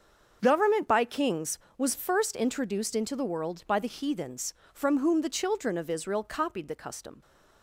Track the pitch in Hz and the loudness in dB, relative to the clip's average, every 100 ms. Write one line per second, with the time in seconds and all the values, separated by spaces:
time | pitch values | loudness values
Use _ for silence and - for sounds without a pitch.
0 | _ _ _ _ 240 311 415 427 - 220 | _ _ _ _ 4 6 6 4 4 4
1 | 240 - 277 165 156 - - - 269 - | 4 0 0 0 -2 -8 -12 -2 -2 -2
2 | - 370 440 - 240 - 226 202 220 220 | 0 2 0 0 -2 0 -2 -2 -2 -2
3 | 220 269 240 165 160 175 - 208 214 - | -2 -2 -2 -2 -4 -6 -2 0 0 -4
4 | 277 208 135 127 - - - - 269 285 | -4 -4 -6 -6 -8 -10 -20 -2 2 4
5 | 294 320 302 - 370 415 233 170 156 160 | 4 2 0 -2 -2 0 -2 -2 -2 -4
6 | 170 208 214 - 330 196 147 156 - - | -2 -4 -4 -4 -4 -4 -8 -10 -10 -12
7 | - - _ _ _ _ | -14 -18 _ _ _ _